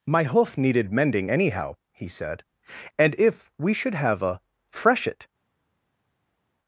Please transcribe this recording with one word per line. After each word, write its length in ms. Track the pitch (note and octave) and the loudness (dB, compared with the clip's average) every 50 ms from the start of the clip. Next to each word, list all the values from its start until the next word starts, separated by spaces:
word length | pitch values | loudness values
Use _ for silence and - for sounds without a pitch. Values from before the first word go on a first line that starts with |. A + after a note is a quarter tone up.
| _ | _
"My 160 | - D3 E3 E3 | 0 0 0 0
hoof 340 | C3 D3 A#3 A#3+ - - | 2 2 2 2 2 -2
needed 340 | D3+ C3 C3 A#2+ B2 G#2+ F#2 | 0 0 2 2 2 0 0
mending, 400 | G#2 B2+ D3+ D3 A2 G2+ F#2+ F#2 | 0 0 2 2 0 0 0 0
anyhow," 460 | A#2 D#3+ G3 D#3 G2+ F#2 D#2 C2+ C#2+ _ _ _ | 0 0 0 0 -2 -4 -6 -6 -10 _ _ _
he 160 | _ - - F2 | _ -14 -12 -12
said. 340 | - - E2+ D2+ D#2+ - _ _ _ _ _ - - - - - _ - | -8 -8 -8 -8 -8 -10 _ _ _ _ _ -20 -20 -18 -20 -10 _ 2
"And 160 | D3+ D#3 D3 - | 2 2 4 4
if 320 | G#3+ A3+ - - - _ _ - | 2 2 2 0 -20 _ _ -4
we 140 | C#3+ F#3+ | -2 -2
should 220 | A3 - - C4 G#3 | -2 0 -2 -4 -4
have 280 | D3 C#3 A#2+ G#2+ F#2 | -2 0 0 0 0
a 180 | G2 F#2 - - _ _ _ _ _ _ | -2 -4 -4 -6 _ _ _ _ _ _
freshet. 580 | - - - A3 B3+ - - - - _ - _ _ _ _ _ _ _ _ _ _ _ _ _ _ _ _ _ _ _ _ _ _ _ _ _ _ _ _ | -14 2 2 2 2 4 -2 -6 -6 _ -20 _ _ _ _ _ _ _ _ _ _ _ _ _ _ _ _ _ _ _ _ _ _ _ _ _ _ _ _